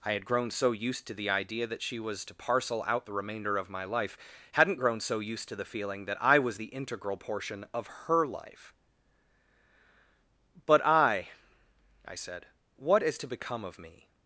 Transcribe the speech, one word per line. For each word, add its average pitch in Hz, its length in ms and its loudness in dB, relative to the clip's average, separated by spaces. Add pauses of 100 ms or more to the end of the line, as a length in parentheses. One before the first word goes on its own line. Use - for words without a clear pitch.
I 107 100 -2
had 101 120 -4
grown 120 240 0
so 123 220 2
used 117 360 -4
to 117 60 -8
the 104 160 -4
idea 98 380 0
that 110 140 -6
she - 180 -6
was 110 260 -6
to - 80 -16
parcel 120 500 0
out 120 220 0
the 104 80 -10
remainder 101 440 -2
of 92 120 -4
my 95 140 -6
life, 104 340 -2 (360)
hadn't 160 240 6
grown 117 220 2
so 110 200 -2
used 107 300 -6
to 113 60 -6
the 98 100 -6
feeling 101 400 -6
that 101 160 -6
I 139 180 8
was 117 200 0
the 110 100 -8
integral 104 500 -6
portion 104 560 -6
of 117 140 -4 (200)
her 165 180 4
life... - 480 -10 (1900)
"But 151 200 6
I" 135 440 6 (760)
I 90 100 -12
said, 90 340 -10 (280)
"What 180 280 2
is 156 160 0
to 143 80 -8
become 117 380 -6
of 90 140 -10
me?" 82 300 -20 (160)